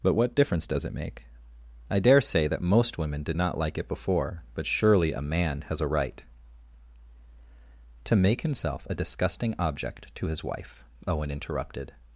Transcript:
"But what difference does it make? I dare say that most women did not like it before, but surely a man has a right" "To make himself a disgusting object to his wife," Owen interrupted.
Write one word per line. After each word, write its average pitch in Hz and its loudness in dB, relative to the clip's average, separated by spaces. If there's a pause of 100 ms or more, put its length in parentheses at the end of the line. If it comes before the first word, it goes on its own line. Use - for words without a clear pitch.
"But 90 4
what 120 2
difference 92 2
does 73 -2
it - -6
make? - -8 (640)
I 101 0
dare 127 8
say 78 2
that - -2
most 98 2
women 76 -4
did 80 -4
not 87 -2
like 78 -2
it 85 -6
before, 82 -2 (120)
but 78 -6
surely 98 4
a 50 -4
man 76 0
has - -4
a 76 0
right" 71 -2 (1800)
"To 117 4
make 101 4
himself 80 -2
a 90 -2
disgusting 92 -2
object 73 -4
to 92 -4
his 80 -4
wife," - -10 (220)
Owen 76 -2
interrupted. 69 -6 (200)